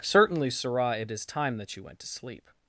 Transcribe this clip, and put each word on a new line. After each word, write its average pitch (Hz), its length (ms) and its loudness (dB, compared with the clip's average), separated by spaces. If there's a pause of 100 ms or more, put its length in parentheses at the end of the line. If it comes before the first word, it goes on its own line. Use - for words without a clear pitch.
"Certainly, 180 500 6
sirrah, 123 460 0
it 110 140 -6
is 107 140 -8
time 139 320 -4
that 104 200 -10
you 95 60 -14
went - 180 -16
to - 80 -14
sleep." - 420 -14 (180)